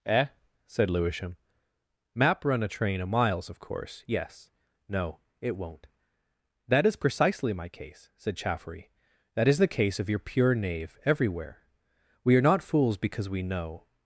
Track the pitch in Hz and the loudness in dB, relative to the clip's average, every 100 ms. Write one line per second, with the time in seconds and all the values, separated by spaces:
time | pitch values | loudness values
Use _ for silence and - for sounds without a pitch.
0 | 104 113 143 _ _ _ _ - 101 87 | 2 0 0 _ _ _ _ 0 2 2
1 | 85 - 90 87 _ _ _ _ _ _ | 0 -4 -10 -12 _ _ _ _ _ _
2 | _ 113 139 185 143 127 107 - 104 95 | _ 0 2 2 -2 0 -2 -2 -2 -2
3 | 92 117 113 87 - - - - - - | 0 2 2 0 -6 -16 -10 -8 -8 -14
4 | - 107 80 - - _ _ _ - 98 | -6 -4 -4 -14 -20 _ _ _ -6 -4
5 | 87 - _ _ 120 95 82 78 - _ | -4 -8 _ _ -6 -6 -10 -12 -20 _
6 | _ _ _ _ _ _ - 131 196 - | _ _ _ _ _ _ 0 4 4 2
7 | 143 - 160 - 123 95 87 - - - | -2 2 0 2 -4 -4 -8 -12 -16 -18
8 | _ _ - 87 - 82 - 87 - _ | _ _ -8 -4 -6 -6 -8 -16 -18 _
9 | _ _ _ - 117 147 190 - 101 95 | _ _ _ 2 2 4 2 2 0 0
10 | 95 107 - - 127 120 98 82 80 _ | -2 -4 -2 2 2 2 -2 -4 -8 _
11 | - 156 117 85 73 - _ _ _ _ | -2 0 0 -2 -10 -16 _ _ _ _
12 | _ _ 123 127 139 185 - 156 127 101 | _ _ 4 6 6 2 2 2 2 0
13 | 107 - 98 95 90 92 82 82 _ _ | -4 -4 -4 -4 -4 -4 -6 -12 _ _